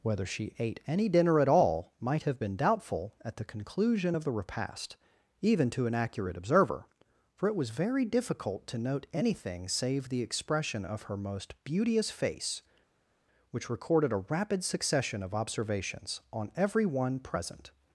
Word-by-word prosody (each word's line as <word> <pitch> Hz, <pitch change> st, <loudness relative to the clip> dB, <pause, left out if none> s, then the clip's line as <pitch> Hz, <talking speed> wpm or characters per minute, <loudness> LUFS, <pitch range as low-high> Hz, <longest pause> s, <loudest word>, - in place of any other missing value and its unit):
Whether 105 Hz, -4 st, -1 dB
she 105 Hz, +4 st, -5 dB
ate 115 Hz, -2 st, -3 dB
any 200 Hz, +10 st, +2 dB
dinner 170 Hz, -3 st, +7 dB
at 140 Hz, -2 st, +5 dB
all 85 Hz, -6 st, +5 dB
might 145 Hz, +7 st, 0 dB
have 140 Hz, -6 st, -1 dB
been 100 Hz, -3 st, -3 dB
doubtful 200 Hz, -, +1 dB
at 115 Hz, -, -9 dB
the 110 Hz, -, -6 dB
conclusion 180 Hz, -, 0 dB
of 160 Hz, -1 st, -1 dB
the 140 Hz, -, 0 dB
repast, 100 Hz, -5 st, -6 dB, 0.4 s
even 205 Hz, -, +4 dB
to 125 Hz, +1 st, -1 dB
an 115 Hz, -, 0 dB
accurate 115 Hz, -6 st, -2 dB
observer; 145 Hz, -, +4 dB, 0.5 s
for 195 Hz, -, +1 dB
it 215 Hz, -, -1 dB
was 140 Hz, -8 st, -1 dB
very 230 Hz, -, +1 dB
difficult 245 Hz, +2 st, -2 dB
to 120 Hz, -, -6 dB
note 130 Hz, +4 st, -2 dB
anything 95 Hz, -, -2 dB
save 130 Hz, +4 st, 0 dB
the 125 Hz, -2 st, -1 dB
expression 145 Hz, -2 st, -1 dB
of 105 Hz, +2 st, -7 dB
her 100 Hz, -, -6 dB
most 100 Hz, -1 st, -7 dB
beauteous 220 Hz, -, +2 dB
face, -, -, -2 dB, 0.9 s
which -, -, -6 dB
recorded 155 Hz, -7 st, +2 dB
a 95 Hz, -2 st, -1 dB
rapid 195 Hz, -, -1 dB
succession 135 Hz, -, +1 dB
of 95 Hz, +2 st, -8 dB
observations 110 Hz, -3 st, -3 dB
on 110 Hz, -2 st, -5 dB
every 205 Hz, +3 st, +3 dB
one 130 Hz, -4 st, 0 dB
present. 130 Hz, -, -7 dB
130 Hz, 165 wpm, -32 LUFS, 110-180 Hz, 0.9 s, dinner